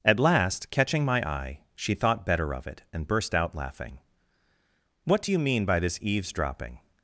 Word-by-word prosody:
At 110 -1 +6
last, 90 +1 +3
catching 135 +2 +2
my 125 -2 +2
eye, 70 -1 -6 0.2
she 105 - -1
thought 115 +2 +1
better 85 -6 0
of 65 - -12
it, - - -12
and 80 -3 -7
burst 110 -2 0
out 85 0 +1
laughing." 65 -1 -9 1.0
What 200 +5 +3
do 200 - -3
you 190 - +3
mean 130 -9 +1
by 95 -3 +3
this 90 +1 -2
eavesdropping 90 - -4
95 Hz, 180 wpm, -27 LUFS, 75-115 Hz, 1.0 s, At